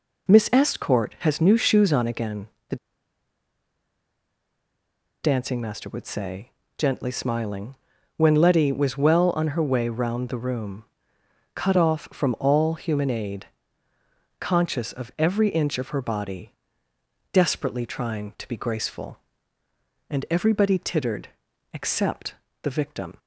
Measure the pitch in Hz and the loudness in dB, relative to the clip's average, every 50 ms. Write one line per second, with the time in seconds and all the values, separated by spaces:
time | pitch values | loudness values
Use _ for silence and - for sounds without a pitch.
0 | _ _ _ _ _ - 196 220 - - - 262 285 - - - - - 131 117 | _ _ _ _ _ 8 8 8 8 6 4 4 4 2 -2 -6 0 2 2 2
1 | 110 - - - - 160 143 - 160 185 220 226 - - - 208 208 175 160 123 | 2 -2 -8 -2 -2 -2 0 4 4 4 4 4 2 2 4 4 4 4 2 2
2 | 117 117 117 - 117 110 107 104 101 - _ _ _ _ - 127 _ _ _ _ | 0 -2 -2 -4 -4 -4 -4 -6 -8 -12 _ _ _ _ -10 -10 _ _ _ _
3 | _ _ _ _ _ _ _ _ _ _ _ _ _ _ _ _ _ _ _ _ | _ _ _ _ _ _ _ _ _ _ _ _ _ _ _ _ _ _ _ _
4 | _ _ _ _ _ _ _ _ _ _ _ _ _ _ _ _ _ _ _ _ | _ _ _ _ _ _ _ _ _ _ _ _ _ _ _ _ _ _ _ _
5 | _ _ _ _ - 151 135 131 123 - 127 120 117 110 107 - - - - - | _ _ _ _ 0 0 0 0 0 -2 -4 -4 -4 -6 -8 -8 -10 -8 -10 -8
6 | - - - - 101 92 92 95 113 _ _ _ _ _ _ - - 139 131 - | -10 -6 -6 -6 -6 -6 -8 -10 -12 _ _ _ _ _ _ -2 0 0 0 -2
7 | - 127 127 - - 127 117 117 113 104 101 98 101 127 135 _ _ _ _ _ | -4 -6 -6 -4 -4 -2 -2 -2 -2 -4 -4 -6 -8 -10 -14 _ _ _ _ _
8 | _ _ _ - 160 156 151 151 165 175 175 170 151 139 135 135 147 131 - 139 | _ _ _ 2 2 4 6 6 4 4 4 4 2 2 0 0 -2 -2 0 2
9 | 143 151 165 170 180 180 - - 160 156 139 170 156 139 131 123 120 117 113 113 | 2 4 4 4 4 2 0 0 -2 -2 -2 -2 0 0 0 0 0 -2 -2 -2
10 | 123 120 117 120 123 120 131 117 117 127 127 117 110 101 95 104 - _ _ _ | -2 -2 -2 -4 -4 -4 -6 -6 -4 -4 -4 -4 -6 -8 -8 -10 -14 _ _ _
11 | _ _ _ _ _ _ _ _ _ _ _ - - 190 185 180 170 160 160 151 | _ _ _ _ _ _ _ _ _ _ _ -4 -2 2 4 4 4 4 2 -2
12 | - - - - - 131 117 - - 135 143 151 156 160 160 - - - 156 143 | -6 -16 -6 -2 -2 -2 0 0 2 2 4 4 2 0 -2 -4 -2 -2 0 0
13 | 143 135 120 113 107 101 101 95 - - _ _ _ _ _ _ _ _ _ _ | 0 0 -2 -2 -4 -4 -6 -8 -12 -16 _ _ _ _ _ _ _ _ _ _
14 | _ _ _ _ _ _ _ _ - - 185 175 175 - - 120 113 - - - | _ _ _ _ _ _ _ _ -4 0 2 2 2 2 -2 -6 -6 -6 -8 -10
15 | 123 - _ - 156 175 190 214 220 214 - 165 151 147 - - 131 - - 139 | -12 -12 _ -2 -2 0 2 2 0 2 2 0 0 0 -2 -6 -6 -4 -4 -4
16 | 127 - 110 104 101 - 95 90 90 - _ _ _ _ _ _ _ _ _ _ | -2 -2 -4 -4 -4 -6 -8 -10 -12 -16 _ _ _ _ _ _ _ _ _ _
17 | _ _ _ _ _ _ - 185 180 - - - - 135 98 123 120 - - - | _ _ _ _ _ _ 2 2 2 2 -2 -4 -6 -4 -4 -4 -6 -6 -6 -6
18 | 123 117 110 104 104 101 - - - _ 117 104 - 120 110 110 - - - - | -4 -4 -4 -6 -6 -10 -12 -14 -10 _ -8 -6 -4 -4 -4 -4 -4 -6 -6 -8
19 | 85 - - _ _ _ _ _ _ _ _ _ _ _ _ _ _ _ _ _ | -10 -10 -12 _ _ _ _ _ _ _ _ _ _ _ _ _ _ _ _ _
20 | _ _ 151 135 127 - 165 175 - 220 214 - 202 190 196 180 _ - - 160 | _ _ -4 -4 -2 -2 -2 0 2 2 4 4 2 2 2 -2 _ -2 -2 -2
21 | 123 120 107 - - - _ _ _ _ _ _ _ _ - 147 - - - - | -2 -2 -4 -4 -8 -14 _ _ _ _ _ _ _ _ -12 -8 -6 -6 -4 -2
22 | 202 160 - - - - - _ _ _ _ _ - 143 127 151 139 - _ - | -2 -2 -2 -4 -12 -14 -14 _ _ _ _ _ -8 -4 -2 -2 -4 -4 _ -8
23 | 92 85 95 _ _ | -8 -8 -10 _ _